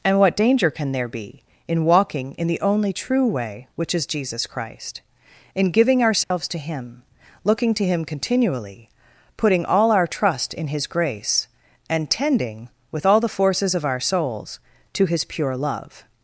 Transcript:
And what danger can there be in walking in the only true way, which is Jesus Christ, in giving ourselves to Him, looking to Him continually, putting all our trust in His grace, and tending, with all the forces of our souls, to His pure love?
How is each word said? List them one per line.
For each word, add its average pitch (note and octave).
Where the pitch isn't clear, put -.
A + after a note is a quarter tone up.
And G3
what F#3+
danger A3
can C#3
there B2+
be A2+
in E3
walking D#3+
in E3
the E3+
only G3+
true C4
way, A#2+
which E3
is E3+
Jesus C3
Christ, -
in F#3+
giving A#3+
ourselves F#3+
to E3+
Him, B2+
looking A3
to G#3
Him E3+
continually, C3+
putting F#3+
all G#3+
our F3+
trust -
in D#3
His D3
grace, C#3
and D#3+
tending, B2+
with D3+
all G3+
the A3
forces F#3+
of D3+
our B2+
souls, C3+
to G3
His E3
pure C3+
love? C3